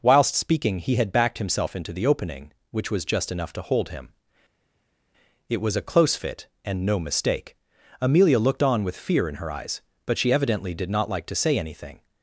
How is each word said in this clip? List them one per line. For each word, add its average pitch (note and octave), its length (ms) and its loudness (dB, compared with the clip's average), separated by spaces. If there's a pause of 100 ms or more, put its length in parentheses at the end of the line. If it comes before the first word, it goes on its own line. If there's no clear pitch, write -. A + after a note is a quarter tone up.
Whilst C3+ 300 6
speaking A2 460 0
he A#2+ 160 0
had A2 160 0
backed A#2+ 260 2
himself F#2 380 -2
into F2 180 -6
the F#2 140 -2
opening D2+ 460 -2 (180)
which A2 180 -4
was G2 160 -2
just - 260 -4
enough F2 220 -4
to - 80 -6
hold A2+ 280 0
him. C2+ 240 -12 (1400)
It A2 120 0
was G#2 160 -2
a F#2+ 40 0
close - 340 2
fit - 320 -8 (160)
and F#2+ 220 -2
no G2+ 140 2
mistake. D#2+ 580 -4 (440)
Amelia C#3 380 6
looked B2+ 240 2
on B2 200 2
with F#2 140 -2
fear B2+ 320 0
in D2 80 -8
her D#2+ 140 -8
eyes, - 300 -10 (240)
but A#2 140 -2
she B2 140 2
evidently A2 420 0
did F2 160 -4
not G#2 180 0
like F#2 180 -4
to - 80 -8
say D3 240 0
anything. D#2 420 -10 (220)